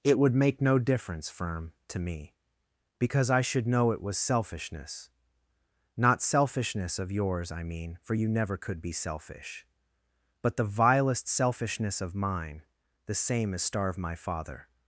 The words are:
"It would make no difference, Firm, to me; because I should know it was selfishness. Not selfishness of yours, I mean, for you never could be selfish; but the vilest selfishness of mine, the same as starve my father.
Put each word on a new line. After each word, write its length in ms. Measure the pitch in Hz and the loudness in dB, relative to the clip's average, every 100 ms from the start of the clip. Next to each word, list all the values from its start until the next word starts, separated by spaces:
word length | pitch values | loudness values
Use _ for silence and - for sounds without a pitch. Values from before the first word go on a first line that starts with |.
"It 140 | 143 123 | 4 6
would 160 | 139 | 6
make 280 | 127 139 - | 6 4 4
no 180 | 135 135 | 4 4
difference, 500 | 123 127 - 82 - | 4 0 -2 -8 -10
Firm, 440 | - 87 82 80 _ - | -6 -4 -4 -8 _ -8
to 100 | 92 | -6
me; 340 | 87 80 76 _ _ _ _ _ _ _ | -4 -6 -12 _ _ _ _ _ _ _
because 320 | 123 139 123 | 0 2 4
I 120 | 127 | 2
should 260 | 127 135 117 | 2 0 2
know 240 | 123 120 | 4 4
it 100 | 110 | 2
was 160 | 98 98 | -4 -4
selfishness. 960 | - 123 107 82 - 80 71 - - _ _ _ _ _ _ _ _ | 0 0 0 -8 -10 -12 -12 -16 -16 _ _ _ _ _ _ _ _
Not 280 | - 123 123 | 2 4 4
selfishness 720 | - 147 139 - 113 107 87 - | 2 2 2 0 -2 -2 -4 -4
of 140 | 92 | -4
yours, 400 | 101 98 90 85 | 0 0 0 -4
I 100 | 82 | -6
mean, 380 | 85 82 85 87 | -6 -6 -8 -12
for 140 | - | -4
you 160 | 110 110 | 0 2
never 260 | 113 104 | 2 0
could 260 | 95 - 85 | -4 -4 -6
be 120 | 85 | -6
selfish; 760 | 82 87 78 - 78 - - _ _ _ _ _ _ _ _ | -6 -6 -8 -10 -16 -14 -16 _ _ _ _ _ _ _ _
but 140 | 117 | -2
the 80 | - | 0
vilest 640 | 107 104 117 135 135 123 - | -2 4 6 6 4 0 -4
selfishness 720 | - 127 - 113 - 107 - | 0 0 0 -6 -2 -4 -2
of 160 | 92 | -6
mine, 460 | 98 98 92 80 76 _ _ _ _ - | -2 -2 -2 -4 -10 _ _ _ _ -6
the 80 | |
same 380 | 104 - 120 107 | -4 -2 0 0
as 80 | 90 | -2
starve 360 | - 110 98 92 | -2 -2 -2 -2
my 180 | 85 | -4
father. 540 | 85 - 82 80 64 - _ | -6 -6 -6 -6 -12 -16 _